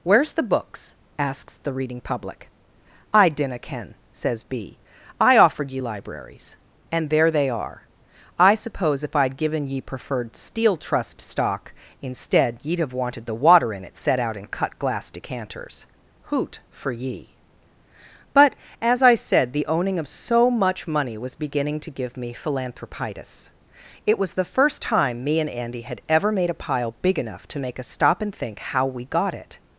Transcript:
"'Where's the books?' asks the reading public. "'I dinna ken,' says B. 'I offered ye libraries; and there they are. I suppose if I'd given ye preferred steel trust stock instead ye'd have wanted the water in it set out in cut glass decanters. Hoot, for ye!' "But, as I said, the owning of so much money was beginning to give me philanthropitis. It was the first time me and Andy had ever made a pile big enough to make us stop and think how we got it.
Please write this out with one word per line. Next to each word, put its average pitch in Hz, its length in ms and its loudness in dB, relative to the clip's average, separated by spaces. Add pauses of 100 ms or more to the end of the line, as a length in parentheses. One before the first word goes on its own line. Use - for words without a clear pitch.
"'Where's 226 300 4
the 320 100 0
books?' - 520 -2 (240)
asks - 380 -2
the 139 160 -4
reading 127 280 -6
public. - 480 -8 (640)
"'I 202 160 8
dinna 135 300 -2
ken,' 113 360 -10 (160)
says 120 320 -2
B. 110 360 -8 (400)
'I 247 180 6
offered 151 340 4
ye 131 80 -6
libraries; 95 800 -8 (340)
and 165 200 -2
there 156 200 4
they 143 200 2
are. 85 400 -6 (480)
I 190 160 8
suppose 156 500 -2
if - 100 -8
I'd 135 220 2
given 151 300 -2
ye 135 160 -4
preferred 123 540 -6
steel 208 420 0
trust - 420 -4
stock - 540 -4 (260)
instead 127 640 0
ye'd 165 160 -2
have 131 140 -2
wanted 123 320 -4
the 113 80 -4
water 131 400 6
in 95 100 -10
it - 100 -16
set 131 240 0
out 113 200 -4
in 98 80 -14
cut - 320 -4
glass 117 320 -2
decanters. - 760 -10 (440)
Hoot, - 400 -4
for - 220 -6
ye!' 117 440 -8 (960)
"But, 277 240 6 (240)
as 247 220 2
I 247 140 8
said, 139 360 2
the 147 140 0
owning 180 320 0
of 151 100 -4
so 233 420 2
much 196 380 0
money 139 300 -2
was 123 160 -6
beginning 147 460 -2
to 147 100 -10
give 127 260 -6
me 123 160 -6
philanthropitis. - 1200 -6 (540)
It - 120 2
was 185 140 -2
the 185 160 -2
first 285 320 2
time 127 440 0
me 156 160 2
and 156 100 -2
Andy 120 320 -6
had 117 260 -10
ever 165 240 2
made 185 160 0
a - 140 -6
pile 123 400 -2
big 180 160 2
enough 113 300 -6
to - 120 -6
make 127 180 -6
us 127 100 -4
stop - 340 2
and 208 120 -4
think 113 260 -8
how 135 260 0
we 127 180 -6
got 170 300 -2
it. - 260 -12 (180)